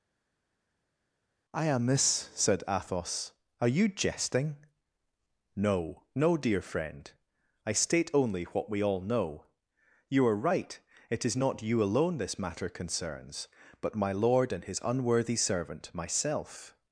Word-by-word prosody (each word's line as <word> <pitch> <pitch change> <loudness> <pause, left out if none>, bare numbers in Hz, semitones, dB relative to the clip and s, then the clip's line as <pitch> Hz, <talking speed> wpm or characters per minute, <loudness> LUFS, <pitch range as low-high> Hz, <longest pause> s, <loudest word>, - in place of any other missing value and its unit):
"I 160 0 -1
am 125 -6 +2
this," 135 +1 +4 0.3
said - - +3
Athos, - - -3 0.3
"are 120 - +4
you 185 - +4
jesting?" 150 -7 -1 1.0
"No, 100 -5 -1
no, 165 +5 +4
dear 110 - +1
friend; 75 -5 -7 0.6
I - - 0
state 170 -1 +3
only 110 -11 +2
what - - -4
we 105 -1 -1
all 95 -3 +1
know. 95 -8 -2 0.6
You 135 -2 +5
are 105 - +4
right; 105 - -1 0.3
it 115 +2 -2
is 125 - +1
not 130 -1 0
you 110 +1 +1
alone 155 - +2
this - - -4
matter - - -5
concerns, 65 +2 -6 0.3
but - - -4
my 100 -2 0
lord 120 +6 +3
and - - -5
his 95 -3 -5
unworthy 120 -1 +1
servant, 85 -7 -1
myself." - - -3
120 Hz, 135 wpm, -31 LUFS, 100-135 Hz, 1.0 s, You